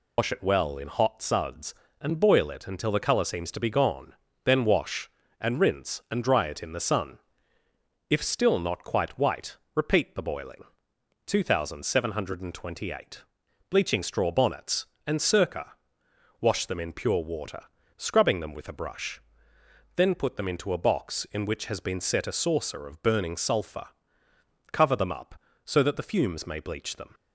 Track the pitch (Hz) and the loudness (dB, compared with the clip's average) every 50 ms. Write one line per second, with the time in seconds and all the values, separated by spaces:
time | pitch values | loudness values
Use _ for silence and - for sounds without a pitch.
0 | _ _ _ 117 113 - - - - 95 98 95 82 73 71 69 71 71 - - | _ _ _ -2 0 0 -4 -2 2 2 4 4 2 0 -4 -8 -8 -6 0 2
1 | 110 - _ - - - 123 101 80 69 67 71 76 - - _ _ _ _ _ | 2 2 _ -6 -2 0 0 0 0 -2 -8 -10 -14 -14 -14 _ _ _ _ _
2 | 147 143 165 160 208 214 180 117 78 76 69 - - 98 98 90 - 110 101 104 | -4 -4 0 4 6 6 6 6 4 0 -6 -10 -8 -8 -8 -4 -2 0 0 0
3 | - - 131 107 87 - - - 107 - - 107 120 113 107 143 139 110 71 67 | 2 4 2 4 2 0 -2 -6 -6 -6 -6 -4 -4 0 2 4 2 2 2 -4
4 | 67 - - _ _ _ _ _ _ 127 131 131 120 107 101 85 73 - - - | -12 -18 -20 _ _ _ _ _ _ 2 2 4 6 4 4 4 4 -4 -8 -8
5 | - - _ _ _ _ _ _ 110 117 117 143 196 143 80 69 65 - - - | -10 -12 _ _ _ _ _ _ -2 -2 2 2 2 2 2 -2 -8 -10 -10 -12
6 | _ _ 117 123 110 127 131 117 87 76 76 - 85 80 80 85 - - 156 120 | _ _ -4 -2 2 4 4 4 4 0 -6 -8 -10 -8 -8 -6 -2 0 0 0
7 | 78 67 64 - _ _ _ _ _ _ _ _ _ _ _ _ _ _ _ _ | 0 -4 -10 -20 _ _ _ _ _ _ _ _ _ _ _ _ _ _ _ _
8 | _ _ - - - - - - 240 240 156 92 85 85 90 - - - - 107 | _ _ -2 -2 0 -6 -2 2 2 4 4 2 0 -2 -4 -4 -6 -2 0 0
9 | 85 - - - 139 131 85 - - - - _ _ _ _ 151 151 - - 180 | 0 0 -2 0 0 0 0 -2 -8 -16 -18 _ _ _ _ -4 0 2 2 2
10 | 175 _ _ - 82 80 73 69 67 65 - - - _ _ _ _ _ _ _ | 2 _ _ -6 -6 -4 -6 -6 -8 -10 -14 -16 -20 _ _ _ _ _ _ _
11 | _ _ _ _ _ - - 208 185 - 117 80 76 - 80 71 73 - - 131 | _ _ _ _ _ 0 0 0 2 2 2 2 2 -4 -8 -8 -8 0 0 0
12 | 117 113 98 104 98 90 95 87 92 87 85 - - 101 107 - 107 90 73 65 | 0 2 -2 -2 -2 -4 -6 -6 -6 -8 -8 -8 -10 -10 -8 -6 -8 -8 -8 -10
13 | - _ - - - _ _ _ _ _ _ _ _ _ - 196 196 - - 101 | -12 _ -20 -20 -20 _ _ _ _ _ _ _ _ _ 2 2 2 2 -2 -2
14 | 87 - - 113 95 85 82 - 131 104 71 69 _ - - - - _ _ _ | -2 -2 0 0 0 2 4 4 4 4 2 -4 _ -4 -4 -4 -4 _ _ _
15 | _ 147 156 151 - - - 214 180 - - 80 - - - _ _ _ _ _ | _ -4 -2 0 0 2 4 4 4 2 0 -10 -12 -12 -16 _ _ _ _ _
16 | _ _ _ _ _ _ _ _ - 117 104 - - - 95 87 85 85 85 - | _ _ _ _ _ _ _ _ 2 2 2 2 -2 -4 -4 -4 -4 -6 -8 -2
17 | - 120 101 87 80 80 85 76 71 - - - - _ _ _ _ _ _ - | 0 2 2 2 0 -4 -6 -6 -6 -10 -12 -14 -16 _ _ _ _ _ _ -10
18 | - - - 220 208 151 104 87 80 76 73 73 - - 82 - 82 69 53 - | -10 2 4 4 4 4 2 0 -4 -6 -8 -10 -12 -12 -8 -8 -8 -8 -8 -8
19 | - - - - _ _ _ _ _ _ _ _ _ _ - - _ _ _ - | -10 -10 -10 -12 _ _ _ _ _ _ _ _ _ _ -20 -20 _ _ _ 2
20 | 180 196 175 - - 127 - - 98 95 90 - - 101 90 85 - 120 90 - | 2 2 2 0 -2 -4 -2 -2 -4 -4 -4 -4 -2 -4 -4 2 2 2 2 2
21 | - - - - - - - 104 104 98 139 - - - 107 90 _ 98 92 92 | -4 -8 -8 -8 -8 -6 -4 -4 -2 -2 -2 -4 -4 -6 -6 -6 _ -4 -4 -4
22 | - - - 101 - - - - - 170 165 139 - - - 76 73 71 76 - | -2 0 0 0 -2 -2 -4 -2 0 2 2 0 0 -2 -10 -10 -12 -12 -14 0
23 | - 113 110 107 92 82 85 - - - 120 110 101 - - - - - _ _ | 2 2 2 2 0 -2 -4 -4 -2 0 0 0 -2 -4 -10 -12 -12 -12 _ _
24 | _ _ _ _ _ _ _ _ _ _ _ _ _ - - - 160 139 131 107 | _ _ _ _ _ _ _ _ _ _ _ _ _ -10 4 4 4 4 6 0
25 | 95 90 80 62 - _ - - _ _ _ _ _ - - 156 131 143 143 - | 0 -2 -2 -8 -10 _ -20 -20 _ _ _ _ _ 2 2 4 4 4 0 -2
26 | - - - 202 139 95 85 76 - 82 76 78 - 87 80 71 - - - - | -8 -2 0 2 2 2 0 -4 -6 -8 -8 -8 -6 -6 -8 -8 -8 -10 -10 -10
27 | - - - _ _ _ | -14 -18 -18 _ _ _